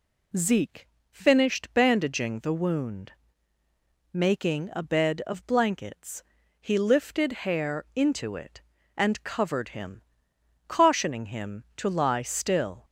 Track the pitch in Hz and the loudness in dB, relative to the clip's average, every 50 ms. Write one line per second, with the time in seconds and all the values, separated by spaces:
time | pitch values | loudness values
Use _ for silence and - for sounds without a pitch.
0 | _ _ _ _ _ _ - 185 170 175 240 214 151 - _ - - _ _ _ | _ _ _ _ _ _ -4 -2 2 4 4 2 2 0 _ -20 -20 _ _ _
1 | _ _ _ - - 285 269 262 262 262 - - - - _ 240 247 254 240 214 | _ _ _ 2 4 6 6 6 4 2 0 -6 -10 -2 _ 4 4 4 4 2
2 | 160 139 135 - 123 113 113 110 - 156 160 165 175 180 170 151 131 117 104 95 | 0 -2 -2 -4 -4 -4 -4 -4 -4 -4 -2 0 0 0 0 -2 -2 -4 -8 -10
3 | 95 - - _ _ _ _ _ _ _ _ _ _ _ _ _ _ _ _ _ | -12 -14 -20 _ _ _ _ _ _ _ _ _ _ _ _ _ _ _ _ _
4 | _ _ - 180 175 185 202 - - 175 151 147 160 - - 165 165 - 160 160 | _ _ -2 0 2 2 2 2 0 -2 -2 -2 -4 -6 -8 -10 -4 0 0 2
5 | 160 156 160 165 - - 202 185 _ - 247 247 233 214 190 - - 104 - _ | 2 2 0 -4 -6 -8 -8 -10 _ 0 2 2 2 2 -2 -4 -8 -14 -14 _
6 | - - - - _ _ _ _ _ _ _ _ _ - 208 202 202 208 254 294 | -16 -14 -14 -14 _ _ _ _ _ _ _ _ _ 0 0 2 4 4 4 4
7 | - - - 311 302 277 247 - - 190 175 160 151 147 147 151 - _ _ 254 | 4 -2 -4 -2 -2 -2 -4 -6 -4 -2 -2 -2 -2 -2 -4 -6 -8 _ _ 0
8 | 277 294 269 - - 110 101 85 - - _ - _ _ _ _ _ _ _ - | 0 0 0 -2 -6 -6 -6 -8 -12 -14 _ -20 _ _ _ _ _ _ _ -2
9 | 202 208 208 - _ - - - 208 170 147 127 117 - - 107 101 90 95 - | 0 0 0 -2 _ -8 -2 -2 -2 -2 -2 -6 -6 -6 -10 -10 -10 -10 -12 -16
10 | _ _ _ _ _ _ _ _ _ _ _ _ _ - - - 330 330 294 - | _ _ _ _ _ _ _ _ _ _ _ _ _ -8 4 6 6 6 6 2
11 | - 170 127 113 113 101 117 113 104 101 101 104 - _ _ - - 202 185 170 | -2 -4 -4 -6 -8 -8 -8 -8 -8 -8 -10 -12 -14 _ _ -6 -4 -2 0 2
12 | 147 135 120 120 120 - - - - - 190 170 127 98 87 - _ _ | 2 2 2 0 -2 -6 -8 -6 -2 0 0 0 0 -2 -6 -14 _ _